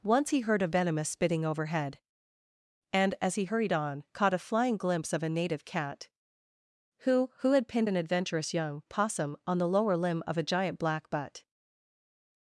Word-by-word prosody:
Once 255 +9 +3
he 290 - +4
heard 220 -4 +2
a - - +2
venomous 165 -4 +1
spitting 170 -2 0
overhead 155 -2 -2 0.9
and, 195 0 +3
as 185 -1 +1
he 205 - 0
hurried 215 -1 0
on, 145 -2 -2
caught 195 -2 +3
a - - +3
flying 225 +4 +1
glimpse 180 -4 -1
of 165 - 0
a 160 - -1
native 160 -2 -2
cat, 150 -6 -5 0.9
who 255 0 +3
who 260 +1 +3
had 275 -4 +5
pinned 225 -3 +1
an 195 - +1
adventurous 175 -2 -1
young 155 -3 -3
'possum 195 -9 -1
on 180 0 +1
the 175 -1 +2
lower 195 0 +3
limb 170 -1 0
of 160 - -3
a 165 - 0
giant 180 +1 0
black 155 -2 -2
butt. 145 -4 -6
175 Hz, 180 wpm, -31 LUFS, 160-205 Hz, 0.9 s, had